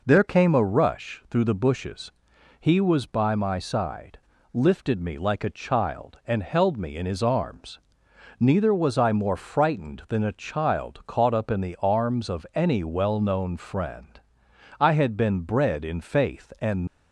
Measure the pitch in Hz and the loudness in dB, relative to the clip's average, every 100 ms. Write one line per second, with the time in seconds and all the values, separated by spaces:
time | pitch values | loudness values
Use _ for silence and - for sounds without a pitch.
0 | - 165 208 180 180 143 101 113 139 - | 6 4 6 4 4 4 4 2 2 0
1 | - - _ 120 113 98 127 131 117 101 | -14 -18 _ 0 2 2 0 0 -6 -14
2 | - _ _ _ - _ 147 180 196 156 | -18 _ _ _ -20 _ 2 2 2 0
3 | 117 117 107 107 98 92 - 113 87 55 | 0 -2 0 0 -2 -4 -4 -4 -4 -8
4 | - - _ _ _ 117 147 190 - 104 | -16 -20 _ _ _ 0 2 2 -2 -2
5 | 87 71 95 104 107 - - 123 92 - | -4 -2 -2 -2 -4 -8 -2 0 0 -6
6 | - - - 117 - 165 190 127 80 73 | -14 -18 -4 -4 0 0 0 0 -8 -6
7 | 90 95 117 127 - - - - _ _ | -4 -2 0 0 -4 -12 -20 -20 _ _
8 | _ _ - - 123 175 220 196 156 120 | _ _ -20 2 4 4 4 2 0 2
9 | 117 107 101 90 - - 156 120 76 - | 2 2 0 -2 -2 0 2 0 -10 -14
10 | - 113 107 - - 151 156 87 62 - | -6 -2 -2 -6 -10 -4 0 -2 -4 -14
11 | - - 120 113 110 101 92 82 98 110 | -8 0 2 2 -2 -2 -4 -2 0 2
12 | 117 123 107 87 - - 175 113 80 85 | 0 -2 -4 -8 -6 -2 0 0 -2 0
13 | 101 107 101 95 92 87 - 98 80 60 | 0 2 0 0 -2 -6 -6 -6 -6 -10
14 | - - _ _ _ _ - - 151 156 | -20 -20 _ _ _ _ -20 0 2 4
15 | 135 107 110 95 82 117 139 76 80 85 | 0 2 0 0 -2 0 0 -2 -4 -6
16 | - 143 113 - - - 113 95 90 _ | -2 0 0 -4 -20 -6 -4 -2 -4 _
17 | _ | _